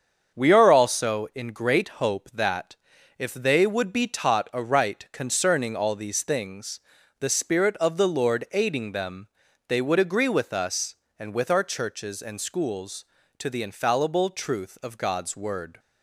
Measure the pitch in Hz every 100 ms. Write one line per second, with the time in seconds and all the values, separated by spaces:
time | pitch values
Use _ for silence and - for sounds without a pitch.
0 | _ _ _ - 135 208 220 139 123 -
1 | 117 107 107 135 120 107 117 151 202 -
2 | 117 98 - 113 104 92 - - _ _
3 | _ _ 127 127 131 151 208 214 208 240
4 | 240 - 139 110 - 127 117 139 110 98
5 | - - 131 - 185 165 117 104 107 104
6 | 107 101 - 143 98 98 - - _ _
7 | _ _ 135 - - 170 202 208 165 165
8 | 196 151 120 117 120 196 220 143 107 98
9 | 92 92 98 _ _ _ _ 123 131 170
10 | 185 202 262 175 - 101 90 - - -
11 | _ _ 107 107 123 180 185 - 113 -
12 | 104 98 117 104 - 180 143 98 95 -
13 | - _ _ _ 143 123 104 - 123 123
14 | 156 170 185 185 - 113 92 - 123 113
15 | 107 92 90 101 104 98 82 80 _ _